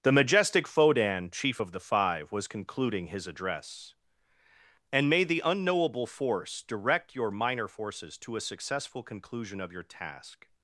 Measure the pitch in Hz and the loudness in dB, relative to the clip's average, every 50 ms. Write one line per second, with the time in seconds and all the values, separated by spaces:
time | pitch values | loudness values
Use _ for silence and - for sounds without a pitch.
0 | - 131 139 139 135 123 175 208 196 - - 180 156 - - 160 151 156 151 123 | 6 8 8 8 6 8 6 6 6 6 2 2 0 2 4 6 6 8 8 6
1 | 107 101 95 92 90 85 - - - 135 120 - 110 90 85 92 - - 117 104 | 4 2 2 -2 -4 -6 -6 -2 -2 -2 0 -2 -6 -6 -6 -12 -4 0 2 2
2 | 98 92 85 80 76 - 107 104 98 - - 107 92 - - 135 131 120 104 95 | 4 2 0 -2 -6 -6 -6 -6 -6 -6 -8 -10 -10 -8 -4 -2 -2 -2 -2 -4
3 | 87 78 90 98 87 92 80 - 92 92 85 73 - - - - - - _ _ | -6 -6 -8 -8 -8 -10 -10 -6 -4 -4 -4 -4 -8 -14 -16 -16 -18 -20 _ _
4 | _ _ _ _ _ _ _ _ _ _ _ _ _ _ _ _ _ _ - 135 | _ _ _ _ _ _ _ _ _ _ _ _ _ _ _ _ _ _ 0 2
5 | 143 143 160 180 185 165 170 165 - 160 180 202 185 180 180 175 170 151 123 123 | 4 4 4 4 4 2 0 0 0 0 0 0 0 0 2 2 0 0 0 -4
6 | 123 - - - 139 127 107 90 - - - - - - 117 104 98 127 160 170 | -6 -6 -6 -4 -2 0 0 -2 -4 -8 -12 -14 -8 -8 -8 -4 0 0 0 0
7 | - _ - 131 117 107 98 104 117 120 127 123 107 95 - - 107 104 - - | 0 _ -6 -4 -4 -4 -2 -2 -2 -2 -2 -4 -6 -8 -8 -8 -8 -8 -8 -10
8 | 90 78 - - - - 113 107 - - 104 - - - 139 143 - - _ 127 | -14 -14 -16 -14 -12 -8 -8 -8 -6 -8 -10 -10 -6 -6 -6 -6 -6 -8 _ -14
9 | 117 - 113 101 - - 123 120 113 98 104 98 95 85 87 90 90 _ - - | -12 -10 -12 -14 -12 -10 -10 -10 -8 -8 -8 -10 -10 -10 -10 -14 -14 _ -14 -10
10 | 87 78 71 - - - - _ - _ _ _ | -10 -10 -10 -12 -14 -20 -20 _ -20 _ _ _